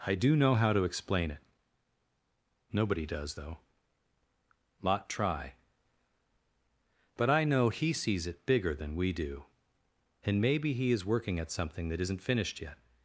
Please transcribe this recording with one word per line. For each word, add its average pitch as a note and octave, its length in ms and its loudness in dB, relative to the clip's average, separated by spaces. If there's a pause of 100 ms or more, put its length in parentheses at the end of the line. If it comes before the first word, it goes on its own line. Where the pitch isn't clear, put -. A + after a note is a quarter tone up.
I F#2+ 100 2
do B2+ 200 4
know C#3 200 4
how A2 180 4
to G2+ 100 4
explain F2 480 -2
it. C#2+ 80 -12 (1300)
Nobody G2 340 0
does, D2+ 300 -8
though D#2 240 -12 (1200)
lot F#2+ 280 -2
try. D2+ 440 -4 (1600)
But A#2+ 140 2
I D#3 140 4
know C3+ 260 4
He D#3 240 0
sees F2+ 340 0
it - 180 -10
bigger F#2 300 2
than D2+ 200 -8
we F#2 160 0
do, C#2+ 340 -6 (800)
and G2+ 180 2
maybe D3 320 0
He B2 180 0
is G2 140 0
working G2+ 340 0
at E2 120 -6
something E2 380 -4
that E2 120 -2
isn't F#2 200 -4
finished A#2 380 -2
yet. D2+ 180 -12 (260)